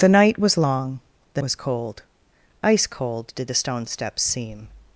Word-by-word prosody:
The 190 - +8
night 205 +3 +7
was 205 -3 +4
long, 130 -4 0 0.4
the 140 - -1
was 130 - 0
cold, 115 -5 -6 0.6
Ice 215 -1 +5
cold 115 -3 -7
did 130 -1 -7
the 125 - -7
stone 120 -3 0
steps - - -4
seem. 110 -3 -2
130 Hz, 170 wpm, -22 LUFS, 115-185 Hz, 0.6 s, The